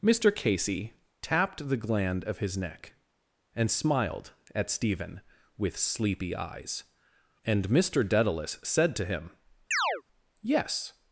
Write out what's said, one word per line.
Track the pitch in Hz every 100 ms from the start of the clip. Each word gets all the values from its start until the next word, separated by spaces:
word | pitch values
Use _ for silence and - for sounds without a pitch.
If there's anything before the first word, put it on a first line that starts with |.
Mister | 202 233 214
Casey | - 117 95 - 92 107 - _ _
tapped | - 160 185 - 143
the | 131
gland | 107 107 92 92
of | 101 101
his | 101 95
neck | 87 78 - _ _ _ _ _ _
and | - 110
smiled | - 151 139 98 - - _ -
at | 107 101
Stephen | - 110 87 85 98 - _ _ -
with | 95 -
sleepy | - - 110 90 90
eyes: | - 85 - - - - _ _ _ _ _
and | - 104 92
Mister | 135 - 147
Dedalus | 101 107 110 80 76 -
said | - - 165 -
to |
him: | 90 85 82 _ _ _ _ - - 508 _ _ _ _
Yes. | 214 294 - - - _ _